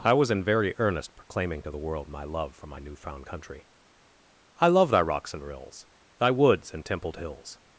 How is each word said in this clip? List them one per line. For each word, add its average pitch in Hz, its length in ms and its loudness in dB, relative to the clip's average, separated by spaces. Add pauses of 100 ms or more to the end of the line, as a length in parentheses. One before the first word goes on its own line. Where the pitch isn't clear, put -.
I 117 100 6
was 135 180 4
in 98 120 0
very 104 360 2
earnest 95 360 0
proclaiming 87 460 -6
to 78 100 -10
the 73 60 -10
world 78 300 -6
my 71 160 -10
love 76 320 -6
for - 120 -18
my 71 120 -14
new 71 180 -14
found 69 300 -14
country. 76 460 -16 (920)
"I 170 80 6
love 180 240 6
thy 98 100 6
rocks 78 320 -2
and 78 80 -12
rills. 71 460 -14 (320)
Thy 123 120 2
woods 127 420 4
and 80 120 -10
templed 87 300 -4
hills." - 440 -12 (200)